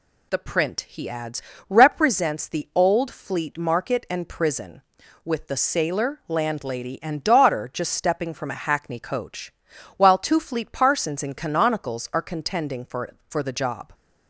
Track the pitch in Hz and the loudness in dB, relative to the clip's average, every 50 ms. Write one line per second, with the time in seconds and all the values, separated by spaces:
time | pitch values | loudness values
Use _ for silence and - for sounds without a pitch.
0 | _ _ _ _ _ _ - 185 _ - - 185 156 123 85 - - _ - - | _ _ _ _ _ _ -6 -6 _ -4 -2 -2 -2 -2 -4 -10 -12 _ -12 -8
1 | 135 92 117 120 120 117 120 - - - - - - _ 196 214 247 294 - - | -8 -6 -6 -6 -8 -8 -10 -12 -14 -14 -20 -20 -10 _ 8 8 8 8 8 2
2 | 320 277 196 - 175 156 151 156 - - - 151 - _ _ 175 180 190 202 233 | 2 2 2 0 -2 -2 -2 -4 -8 -6 -6 -6 -6 _ _ 4 4 6 4 2
3 | 269 247 - - - - 190 175 165 147 _ 165 170 160 165 180 - - 247 247 | 0 -2 -8 -18 -8 -4 -4 -4 -4 -4 _ -4 -2 0 0 0 0 -2 -2 -4
4 | - _ 180 180 170 175 - - 165 156 135 - 101 90 - - _ _ _ _ | -2 _ -6 -6 -6 -8 -4 0 0 0 0 -2 -10 -12 -16 -20 _ _ _ _
5 | - - - _ _ 165 165 156 - _ 139 - - - - 175 160 165 180 202 | -20 -20 -20 _ _ -4 -4 -4 -2 _ -4 -4 -4 -2 0 0 0 0 0 0
6 | 226 269 294 _ _ - 165 165 156 156 151 147 - 135 131 127 123 127 131 - | -2 -2 -4 _ _ -2 -2 0 0 0 -2 -4 -4 -6 -6 -4 -6 -8 -10 -8
7 | - 156 151 147 _ 208 233 262 277 - 143 110 107 123 _ - 170 - - - | -6 -6 -6 -4 _ 4 6 6 6 6 4 0 -6 -8 _ -6 -6 -4 -6 -2
8 | - 175 165 _ 170 165 156 - 156 139 123 123 - 156 147 143 _ - 131 117 | -2 -2 -2 _ -6 -8 -8 -8 -8 -8 -8 -8 -2 -2 -2 -2 _ -10 -12 -12
9 | - - 143 120 92 - - - - - _ _ _ _ - - - - - - | -8 -6 -6 -6 -6 -8 -14 -16 -16 -16 _ _ _ _ -20 -20 -20 -20 0 6
10 | 196 190 185 190 - - 320 320 - - 247 233 226 _ - - 262 262 285 - | 6 6 6 6 2 0 0 0 0 -2 -6 -6 -6 _ 0 2 2 2 2 0
11 | - 160 147 139 - 139 135 - - 156 147 160 196 240 240 196 - 127 117 117 | -2 -6 -6 -6 -6 -8 -8 -6 -6 -2 2 2 4 2 2 0 -4 -6 -6 -6
12 | - - - 165 - - 180 160 - - - 175 156 139 139 120 123 _ - 123 | -8 -4 -4 -4 -4 -4 -10 -10 -8 -6 -6 -6 -4 -4 -6 -8 -10 _ -6 -6
13 | 120 - - _ _ _ - 151 135 135 123 - 139 123 117 101 - _ - _ | -6 -6 -10 _ _ _ -4 -4 -4 -4 -4 -4 -4 -4 -4 -6 -14 _ -20 _
14 | _ _ _ _ _ | _ _ _ _ _